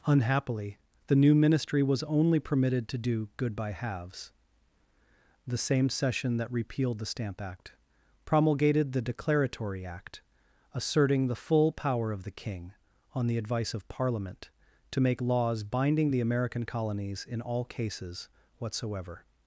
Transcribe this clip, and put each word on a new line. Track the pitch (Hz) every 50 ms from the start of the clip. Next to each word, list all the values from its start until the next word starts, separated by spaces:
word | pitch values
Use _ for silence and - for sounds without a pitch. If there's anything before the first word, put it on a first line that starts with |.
| -
Unhappily, | - 147 143 120 117 135 139 - - 117 107 104 101 101 _ _ _ _ _ _
the | - 143
new | 139 139 147 151
Ministry | 151 151 156 160 147 - - - 143 139
was | 135 139 127 -
only | 147 156 151 160 165 165 151
permitted | - - 151 135 131 131 127 123 117
to | - -
do | 120 110 123 117 110 107 101 _
good | - 127 120 107
by | 107 110 104
halves. | 101 - 120 117 98 90 87 90 - - - - _ _ _ _ _ _ _ _ _ _ _ _ _ _ _ _ _ _ _ _ _ _ _
The | 123 123 117
same | - - 139 131 131 131
session | - - 143 131 117 - - 127 120
that | 117 117 110
repealed | 123 120 113 _ - - 131 123 117
the | 107 110
Stamp | - - - 117 101 95 -
Act | 101 92 90 - _ - _ _ _ _ _ _ _ _ _ _ _
promulgated | - 160 151 156 156 151 135 147 147 147 151 151 135 131
the | 135
Declaratory | 120 123 120 - - - 151 147 139 127 - - 117 101 95 95 92
Act, | 90 85 92 _ - - - _ _ _ _ _ _ _ _ _ _ -
asserting | 131 - - - 156 143 131 139 135 135
the | 123 120
full | - - - 165 156 156 165 -
power | - - 143 127 120 113 110 107
of | 95 92
the | 101
King, | - - - 107 98 87 87 87 92 _ _ _ _ _ _ _ -
on | 131 120
the | 117 117
advice | 117 107 107 120 117 113 - -
of | 107 - _
Parliament, | - - 131 127 120 107 98 92 95 _ - - _ _ _ _ _ _ _ _
to | - 139
make | 131 127 123 -
laws | 123 120 123 123 120 117 117 110 104
binding | 104 - 127 135 143 151 156 156 147
the | 135 123
American | 117 117 120 120 123 120 - 127 117
colonies | - - 117 113 107 104 101 101 98 98 95 - -
in | 123 117
all | 113 117 120 123 120
cases | _ - - 117 104 - - 95 87 87 - - _ _ _ _ _ _ _
whatsoever. | 120 110 - - - 107 104 95 90 92 82 - _ _ _ _ _